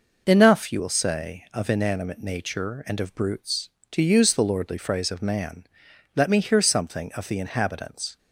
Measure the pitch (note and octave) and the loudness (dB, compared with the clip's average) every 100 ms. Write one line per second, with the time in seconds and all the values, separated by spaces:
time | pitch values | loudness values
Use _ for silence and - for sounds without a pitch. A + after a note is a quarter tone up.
0 | _ _ - F#3+ A3 G#3 - G#2 F#2 - | _ _ 4 8 8 6 0 -6 -2 -2
1 | F#2+ D#2+ E2+ F2+ - A#2 G#2 G#2 G#2 F#2+ | -2 -2 -6 -12 -10 -6 0 2 0 -2
2 | F2+ F2 G2 F2+ - - G2 B2+ - G#2 | -6 -8 -8 -8 -8 -6 -8 -8 -8 -6
3 | F#2 - G2 G#2 - - - _ _ - | -6 -2 -2 -2 -6 -8 -8 _ _ -2
4 | D#3+ G#3+ A3 - G#2 F#2+ F2 F2 - F#2 | 4 4 4 2 0 0 -4 -6 -4 -4
5 | F2+ F2+ G2+ G#2 E2+ E2+ - _ - - | -4 -4 -4 -4 -6 -12 -20 _ -20 -20
6 | _ - C#3+ G#3 - A3 - - E2+ - | _ -2 2 2 2 2 2 0 -2 -8
7 | F2 - - G2 F#2+ B2 G2 D#2+ D#2+ - | -8 -10 -8 -6 -4 -2 -2 -4 -14 -12
8 | - - _ | -12 -12 _